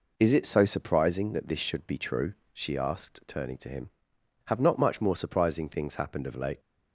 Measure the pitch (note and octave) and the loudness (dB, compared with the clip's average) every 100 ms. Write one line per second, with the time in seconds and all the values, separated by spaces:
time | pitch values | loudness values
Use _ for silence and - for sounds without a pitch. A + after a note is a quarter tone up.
0 | _ _ A2 C#3 - G#2+ G2+ - - D#2+ | _ _ 6 6 4 4 4 2 2 4
1 | E2 F2+ G#2 G2+ - D2+ - C#2+ - C#2+ | 4 0 -2 -4 -4 -4 -2 -6 -6 -6
2 | - A#1+ D#2 - _ - - C2+ C2+ D#2+ | -4 -2 -2 -6 _ -10 -4 -2 -2 -4
3 | - - - D#2 B1+ C2 - C2+ B1 _ | -8 -14 -10 -8 -6 -8 -8 -10 -10 _
4 | _ _ _ _ - A2 D3 - - - | _ _ _ _ -4 2 2 4 0 2
5 | G#2 E2+ - F#2+ E2+ D#2 D#2 - D2 - | 0 0 0 2 2 0 -6 -4 -6 -6
6 | C#2+ D2 C2 B1 C2+ - _ _ _ | -6 -6 -8 -6 -6 -6 _ _ _